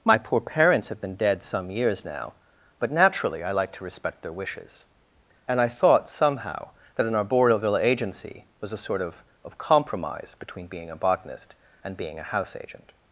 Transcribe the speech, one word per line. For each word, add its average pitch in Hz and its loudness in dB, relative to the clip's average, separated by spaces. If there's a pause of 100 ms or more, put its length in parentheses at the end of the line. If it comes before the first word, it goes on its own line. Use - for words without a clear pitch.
My 220 8
poor - 0
parents 156 2
have 104 -8
been 98 -6
dead 101 2
some 92 -6
years 107 -2
now, 71 -8 (460)
but 120 -2
naturally 147 2
I 92 -2
like 95 0
to - -14
respect 87 -8
their 82 -8
wishes. - -10 (600)
And 123 2
I 120 4
thought 170 6
somehow 127 -2 (260)
that 113 0
an 113 0
arboreal 113 4
villa 101 2
agency 117 -2 (140)
was 104 -8
a 110 -6
sort 95 -4
of 85 -8 (220)
of - -16
compromise 90 0
between - -12
being 85 -10
a 80 -10
botanist 82 -2 (280)
and 95 -8
being 80 -6
a 78 -10
house 95 -4
agent." - -16 (200)